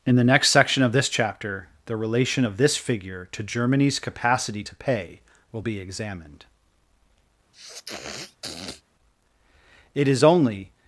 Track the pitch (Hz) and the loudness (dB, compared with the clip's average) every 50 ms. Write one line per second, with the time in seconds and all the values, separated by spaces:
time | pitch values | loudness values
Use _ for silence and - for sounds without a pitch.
0 | _ 127 123 123 120 123 131 139 - - - 143 135 - - 135 131 120 110 139 | _ 4 4 6 6 6 6 6 4 6 6 6 4 4 2 2 2 2 2 0
1 | 131 - - - 117 104 98 _ - 104 98 95 - - _ _ _ - 117 107 | 0 0 -2 -2 -2 -4 -6 _ -10 -8 -8 -10 -12 -18 _ _ _ -10 -8 -6
2 | 110 110 113 123 127 - - 139 127 110 98 98 135 143 - - - - 123 104 | -4 -2 0 0 0 0 0 0 -2 -2 0 0 0 2 0 -2 -4 -4 -4 -4
3 | 92 95 95 92 90 _ - - 110 95 - 117 120 123 135 139 139 143 139 - | -6 -12 -14 -14 -14 _ -12 -12 -10 -6 -4 -2 0 2 2 4 2 2 0 -2
4 | - 120 - - - 120 123 127 - - 107 104 101 - - _ - - 127 104 | -8 -10 -10 -4 0 0 0 0 -2 -6 -8 -8 -10 -12 -16 _ -4 -2 -2 -2
5 | 90 80 85 - _ _ _ _ _ _ - 113 104 117 107 98 92 95 95 - | -4 -10 -16 -20 _ _ _ _ _ _ -12 -8 -6 -6 -6 -6 -10 -12 -10 -10
6 | 110 104 98 87 80 73 78 - - _ _ _ _ _ _ _ _ _ _ _ | -8 -8 -10 -12 -14 -18 -20 -20 -20 _ _ _ _ _ _ _ _ _ _ _
7 | _ _ _ _ _ _ _ _ _ _ _ - - - - - _ - - - | _ _ _ _ _ _ _ _ _ _ _ -20 -20 -18 -18 -18 _ -14 -14 -12
8 | 67 76 - 113 - - _ _ - 82 80 82 92 92 - - _ _ _ _ | -12 -12 -12 -14 -14 -16 _ _ -14 -14 -12 -12 -12 -14 -14 -16 _ _ _ _
9 | _ _ _ _ _ _ _ _ _ _ _ _ _ _ _ - _ _ _ 139 | _ _ _ _ _ _ _ _ _ _ _ _ _ _ _ -20 _ _ _ 0
10 | 143 135 139 120 147 151 170 180 147 117 104 98 98 - _ _ _ | 2 2 4 6 6 6 8 6 4 2 0 -4 -10 -14 _ _ _